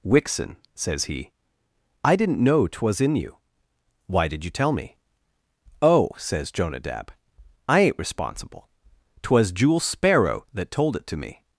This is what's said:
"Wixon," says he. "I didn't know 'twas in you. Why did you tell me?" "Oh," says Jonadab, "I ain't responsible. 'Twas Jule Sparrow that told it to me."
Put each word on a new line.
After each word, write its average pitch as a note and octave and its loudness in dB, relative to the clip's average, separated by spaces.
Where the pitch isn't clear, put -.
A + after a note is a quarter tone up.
"Wixon," - 0
says - -4
he. C2+ -8
"I D3+ 4
didn't F3+ 0
know C3+ 4
'twas G#2+ -2
in C#3+ 0
you. E2+ -6
Why F2 0
did D#2 -8
you F2 -8
tell C#3 -2
me?" - -6
"Oh," D3+ 6
says - -6
Jonadab, C#2 -6
"I E3 4
ain't F#3 2
responsible. - -8
'Twas A2+ 2
Jule C#3 2
Sparrow A#2 0
that F#2 -6
told D3 -2
it - -8
to - -6
me." - -10